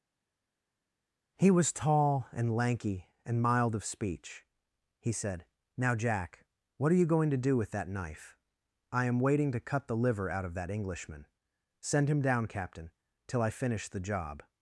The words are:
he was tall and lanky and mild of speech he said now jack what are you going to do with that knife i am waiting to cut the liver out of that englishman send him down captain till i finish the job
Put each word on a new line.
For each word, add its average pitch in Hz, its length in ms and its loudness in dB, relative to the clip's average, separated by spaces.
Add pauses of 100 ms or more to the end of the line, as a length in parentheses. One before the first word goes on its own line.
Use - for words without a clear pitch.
(1400)
he 190 140 6
was 175 220 4
tall 147 580 2
and 117 240 -2
lanky 110 520 -2 (180)
and 117 180 0
mild 120 320 2
of 104 80 -4
speech - 640 -6 (540)
he 120 100 -2
said 95 340 -6 (320)
now 123 160 0
jack 107 520 -2 (320)
what 151 160 2
are 185 80 6
you 175 60 4
going 160 240 2
to 131 160 0
do 135 100 4
with 107 140 0
that 92 180 -6
knife 90 480 -8 (560)
i 123 140 0
am 123 120 2
waiting 143 320 2
to 120 200 -6
cut 139 180 -4
the 113 80 0
liver 104 340 0
out 92 140 -2
of 87 80 -6
that 90 180 -6
englishman 90 560 -6 (540)
send 147 280 0
him 147 120 2
down 123 260 2
captain 87 460 -10 (340)
till 123 140 0
i 110 80 2
finish 117 400 -4
the 95 160 -8
job 82 380 -6 (180)